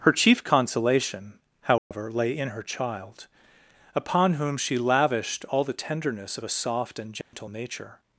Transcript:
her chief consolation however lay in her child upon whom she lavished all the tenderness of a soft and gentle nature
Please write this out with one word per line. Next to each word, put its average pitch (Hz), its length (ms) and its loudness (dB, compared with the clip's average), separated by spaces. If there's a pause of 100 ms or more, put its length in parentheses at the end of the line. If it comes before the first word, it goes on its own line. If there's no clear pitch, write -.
her 160 100 6
chief - 320 4
consolation 120 880 2 (280)
however 113 500 0
lay 117 240 0
in 139 140 -6
her 107 140 -10
child 107 640 -8 (680)
upon 180 420 2
whom 143 220 -2
she 131 220 -2
lavished 127 720 2
all 139 140 2
the 135 80 -4
tenderness 131 640 -6
of 113 60 -8
a 107 100 -6
soft 120 460 -4
and 110 160 -10
gentle - 340 -12
nature 107 540 -10 (180)